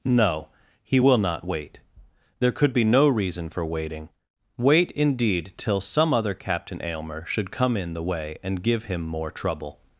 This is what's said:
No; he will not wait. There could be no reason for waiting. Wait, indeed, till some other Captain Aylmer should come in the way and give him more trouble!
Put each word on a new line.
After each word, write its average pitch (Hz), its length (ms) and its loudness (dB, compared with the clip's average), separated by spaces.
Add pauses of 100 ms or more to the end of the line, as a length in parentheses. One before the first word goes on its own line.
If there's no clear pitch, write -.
No; 104 440 2 (360)
he 131 160 2
will 127 200 6
not 90 280 0
wait. 80 360 -6 (580)
There 123 140 2
could 139 200 2
be 117 120 2
no 127 240 6
reason 90 420 -2
for 85 160 -4
waiting. 80 460 -6 (480)
Wait, 151 340 2
indeed, 120 640 0
till 101 240 0
some 156 320 0
other 110 220 0
Captain - 500 -6
Aylmer 78 420 -6
should 104 240 -4
come 123 280 0
in 85 160 -4
the 82 100 -4
way 80 400 -4
and 95 180 -4
give 113 240 0
him 87 160 -4
more 80 300 -4
trouble! 78 480 -6 (200)